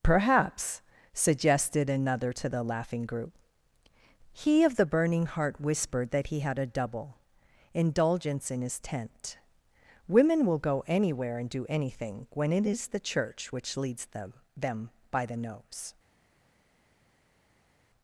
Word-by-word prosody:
Perhaps,' 210 +10 +4 0.3
suggested 145 -2 +4
another 130 -3 0
to - - -4
the 125 -1 -3
laughing 115 0 -4
group,' 115 - -7 0.9
he 305 +1 +5
of 315 -6 +5
the 205 -4 +5
burning 165 +1 +2
heart 150 -3 -3
whispered 140 -5 -1
that 140 +2 0
he 155 - -3
had 135 -2 -2
a 135 - 0
double 120 0 -6 0.6
Indulgence 165 -3 +1
in 130 -1 -4
his 125 0 -4
tent. 120 -7 -8 0.7
Women 275 - +6
will 165 - +3
go 140 -2 -1
anywhere 150 -10 +1
and 120 0 -6
do 130 -2 -5
anything 125 -7 -4
when 150 +1 0
it 190 +5 +3
is 215 +3 -1
the 210 - -4
Church 190 - -3
which 125 0 -5
leads 130 -3 -4
them 105 +3 -12 0.2
them 120 -5 -5 0.2
by 130 -2 0
the 120 0 -9
nose.' 115 -3 -9
140 Hz, 135 wpm, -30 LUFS, 125-165 Hz, 0.9 s, Women